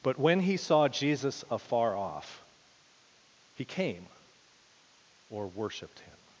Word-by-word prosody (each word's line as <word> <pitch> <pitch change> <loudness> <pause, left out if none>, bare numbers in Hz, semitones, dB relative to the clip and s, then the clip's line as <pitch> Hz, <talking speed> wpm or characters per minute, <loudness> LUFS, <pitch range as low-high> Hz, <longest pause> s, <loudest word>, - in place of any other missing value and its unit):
"But 130 -1 +1
when 165 +6 +5
he 190 +1 +2
saw 155 -5 +5
Jesus 140 0 -1
afar 115 0 0
off, 95 -2 -8 1.1
he - - -8
came 90 +1 -4 1.2
or 105 -2 -7
worshiped 105 +3 -9
him. - - -23
130 Hz, 115 wpm, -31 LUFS, 105-150 Hz, 1.2 s, when